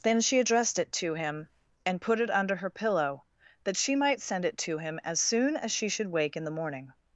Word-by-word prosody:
Then 225 0 +4
she 240 +3 +5
addressed 230 -4 +3
it - - -1
to 170 -3 -1
him 155 0 -5 0.4
and 185 -1 -1
put 225 0 +1
it 235 - +1
under 195 0 +2
her 190 +1 -5
pillow 155 -9 -1 0.4
that 195 -2 -2
she 275 +5 +3
might 280 -2 +3
send 185 -4 -3
it - - -1
to 160 -3 -3
him 160 0 -6
as 165 0 -1
soon 250 - +3
as 230 -7 -3
she 215 0 0
should 215 +2 -1
wake 155 -4 -1
in 165 - -6
the 150 - -5
morning. 150 -4 -7
190 Hz, 235 wpm, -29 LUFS, 160-225 Hz, 0.4 s, she